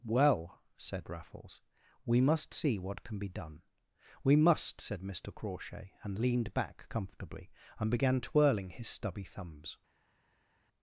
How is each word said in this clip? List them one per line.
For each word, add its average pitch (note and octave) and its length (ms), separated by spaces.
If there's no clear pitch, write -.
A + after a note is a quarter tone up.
"Well," A2+ 580
said - 340
Raffles, - 500
"we A#2+ 160
must D3+ 340
see A#2+ 240
what F#2 240
can G#2+ 160
be G2 100
done." D#2 320
"We C#3 120
must," D#3 460
said F#2 220
Mister G2 280
Crawshay, F#2 720
and G2 160
leaned B2 380
back - 340
comfortably, F2 640
and A2 120
began C3 300
twirling B2+ 480
his G#2+ 180
stubby G2 380
thumbs. D#2+ 520